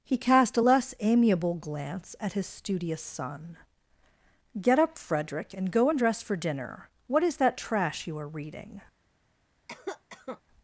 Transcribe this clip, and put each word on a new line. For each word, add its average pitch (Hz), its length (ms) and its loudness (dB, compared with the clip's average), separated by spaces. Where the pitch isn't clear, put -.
He 262 140 -2
cast 254 400 4
a 240 40 4
less 247 420 4
amiable 202 560 4
glance 151 640 -8
at 202 140 -4
his 196 140 -2
studious 170 540 -4
son. 156 560 -10
"Get 247 200 4
up, 320 200 2
Frederick, 151 540 -4
and 190 180 -4
go 233 180 4
and 311 100 2
dress 226 240 2
for 202 140 -4
dinner. 139 540 -6
What 302 160 2
is 339 140 0
that 254 200 2
trash 185 500 -2
you 156 100 -8
are 147 100 -8
reading?" 156 540 -12